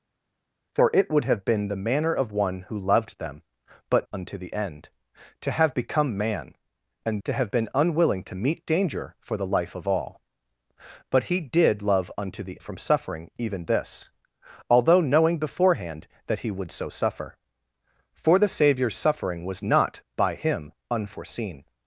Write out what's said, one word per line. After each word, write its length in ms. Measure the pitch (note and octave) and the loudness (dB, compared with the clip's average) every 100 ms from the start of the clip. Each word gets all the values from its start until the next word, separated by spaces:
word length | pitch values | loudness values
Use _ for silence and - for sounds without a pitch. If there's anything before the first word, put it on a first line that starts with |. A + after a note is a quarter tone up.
| _ _ _ _ _ _ _ | _ _ _ _ _ _ _
For 160 | - B2 | 2 4
it 160 | F3 G3 | 4 2
would 160 | D3+ B2 | 0 2
have 180 | A2 | 0
been 240 | - G#2+ G#2 | 2 0 0
the 80 | G2 | -2
manner 380 | G2+ C3+ D#3+ | -2 0 0
of 180 | C3+ A#2 | -2 -2
one 300 | G#2 F#2+ F#2 | 0 -2 -2
who 160 | F#2 G#2+ | -6 -6
loved 400 | F#2+ G#2+ - - | 2 2 2 -10
them, 240 | D#2+ D2+ _ _ _ - _ | -10 -10 _ _ _ -20 _
but 180 | B2 - | 0 0
unto 260 | G2 F2+ F#2+ | -8 -6 -8
the 160 | F2+ | -6
end, 360 | G#2 G2 D2 - _ _ _ - _ | -4 -4 -8 -18 _ _ _ -20 _
to 80 | C#3+ | -4
have 240 | C#3 D#3+ | 2 2
become 420 | - A#2 - D3 | 0 -2 0 0
man, 380 | G2+ A2 F#2+ C2+ _ _ _ _ _ | 0 -2 -2 -6 _ _ _ _ _
and 160 | A#2 G#2+ | -4 -4
to 80 | - | -4
have 180 | A#2+ A2 | -2 0
been 180 | B2 A2+ | 0 0
unwilling 480 | C3+ E3+ D#3 D#3+ F#2+ | 0 2 2 2 0
to 120 | - F#2 | -4 -4
meet 280 | G2 - | -2 -4
danger 520 | - E3 F#3+ G2 C#2+ _ | -2 0 0 -4 -8 _
for 180 | - G#2 | -6 -4
the 100 | F#2+ | 0
life 280 | F#2+ F2 | 0 -2
of 100 | F#2 | -6
all; 360 | F2 F#2 C#2 - _ _ _ _ _ _ - - _ | -2 -2 -2 -14 _ _ _ _ _ _ -20 -20 _
but 140 | C3 | 0
He 160 | A#2 F#3 | 2 -4
did 420 | C#3 E3 D3+ G#2 | 0 4 4 4
love 260 | G2+ G2 F2+ - | 2 2 0 -6
unto 280 | G2 - | -6 -6
the 160 | F#2+ F2+ | -10 -10
from 180 | - F#2+ | -10 -10
suffering 520 | - D3+ - E2 E2 - | 0 0 0 -8 -10 -6
even 280 | A2+ F#2+ E2 | -6 -4 0
this, 440 | A2+ - - - _ _ _ - - - | -2 0 -10 -12 _ _ _ -20 -20 4
although 320 | B2 B2+ F3+ | 4 6 4
knowing 360 | D3+ D3 E3 E3+ | 6 4 4 0
beforehand 680 | D3+ - F#3 C#3+ F2 D#2+ - _ - | -4 2 2 2 -4 -8 -14 _ -4
that 120 | A2 | -2
He 100 | A2+ | -2
would 220 | F#2+ F2 | -4 -4
so 160 | - E2 | -4 -6
suffer. 480 | - A2 - C#2 - _ _ _ _ _ _ _ | -2 -2 -2 -12 -12 _ _ _ _ _ _ _
For 240 | - - F#3 | -2 4 4
the 100 | G3+ | 4
Saviour's 480 | - D3 B2+ B2 - | 4 2 4 0 2
suffering 480 | D#3 - F#2+ F2 | 0 0 -4 -4
was 180 | F2+ F#2 | -6 -4
not 380 | G2+ D3 G#2 - _ - | 2 2 2 -4 _ -2
by 180 | F#2+ | 0
Him 380 | E2+ D#3+ G#2+ D2+ _ _ | 0 -2 -4 -8 _ _
unforeseen. 760 | A#2 G2+ - D#2 - G#2+ C#2+ _ _ | -4 -4 -8 -10 -6 -8 -8 _ _